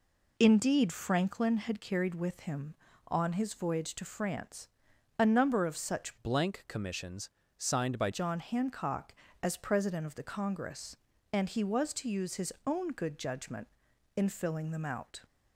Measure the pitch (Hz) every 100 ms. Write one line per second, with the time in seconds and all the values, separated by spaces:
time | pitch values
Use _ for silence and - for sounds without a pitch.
0 | _ _ _ _ 220 214 254 285 208 -
1 | - 180 185 - 226 226 220 214 - 185
2 | 185 170 175 - - 143 147 - _ -
3 | - 165 170 175 214 - 175 160 160 -
4 | 180 - 208 156 - - - _ _ _
5 | _ - 220 226 277 240 170 151 - -
6 | - - 117 131 180 - - 113 98 -
7 | 90 92 - _ _ _ - 131 127 120
8 | 104 - 175 170 - 240 262 - 151 131
9 | - - - - 180 - - 202 202 175
10 | 156 - - - 202 175 135 143 - -
11 | _ _ _ 202 190 226 202 226 302 -
12 | 247 196 185 - 175 - - 330 370 -
13 | 160 147 143 131 - 110 - _ _ _
14 | _ - 196 - 170 160 156 160 156 120
15 | - - - _ _